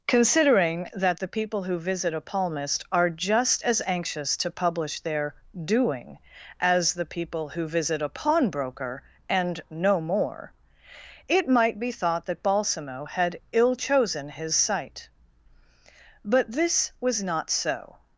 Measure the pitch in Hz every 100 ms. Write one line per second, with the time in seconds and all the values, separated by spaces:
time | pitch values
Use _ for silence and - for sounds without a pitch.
0 | - 240 233 320 294 220 170 165 180 185
1 | 185 175 185 220 214 208 185 175 170 185
2 | 185 156 - 196 180 151 143 - - 180
3 | 175 165 185 220 254 - - 226 - 180
4 | 170 156 139 - 175 - 175 170 151 -
5 | 160 151 147 - - 185 160 226 233 127
6 | 131 147 - - - - 180 180 170 175
7 | 165 175 170 165 151 170 160 165 156 156
8 | 147 - - 330 233 147 131 - 127 131
9 | - _ - 190 180 165 - 160 190 185
10 | 160 202 139 - - _ _ _ - -
11 | - - - 370 294 254 226 208 247 226
12 | 170 165 175 170 202 196 208 175 147 131
13 | 147 - 175 180 _ 226 247 247 - 277
14 | 214 151 139 - 160 - - 190 135 -
15 | - _ _ _ _ - _ _ - -
16 | - - 208 254 226 240 339 - - -
17 | 247 220 190 160 - - 160 123 90 -
18 | _